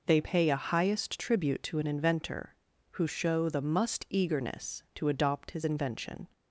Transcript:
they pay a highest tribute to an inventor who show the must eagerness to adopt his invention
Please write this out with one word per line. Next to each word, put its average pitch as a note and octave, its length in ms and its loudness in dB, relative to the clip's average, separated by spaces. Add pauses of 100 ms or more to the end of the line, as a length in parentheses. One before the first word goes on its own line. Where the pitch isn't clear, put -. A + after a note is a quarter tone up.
they D#3 160 6
pay E3+ 300 2
a C#3 80 4
highest F#3 640 0
tribute D#3+ 460 0
to D#3 140 -2
an D3+ 80 0
inventor D#3 680 0 (360)
who E3 160 0
show E3 420 0
the D3+ 120 0
must D#3+ 480 0
eagerness D#3 760 -2 (120)
to D3 140 0
adopt C#3+ 420 0
his D#3+ 160 -4
invention D3+ 640 -4 (240)